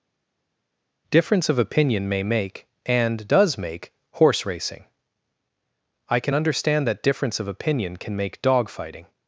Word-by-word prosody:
Difference 170 +2 +3
of 145 - +2
opinion 115 -3 +1
may 100 -1 -1
make, 105 -3 -3 0.2
and 115 -3 0
does 195 - +4
make, 85 -3 -9 0.2
horse - - +4
racing. - - -6 1.2
I 120 - +2
can 140 +2 -2
understand 150 -1 +1
that - - -2
difference 140 -4 0
of 110 - -5
opinion 100 - -3
can 105 +1 -8
make 100 -1 -5
dog 130 -4 +2
fighting. - - -12
120 Hz, 135 wpm, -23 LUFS, 100-150 Hz, 1.2 s, does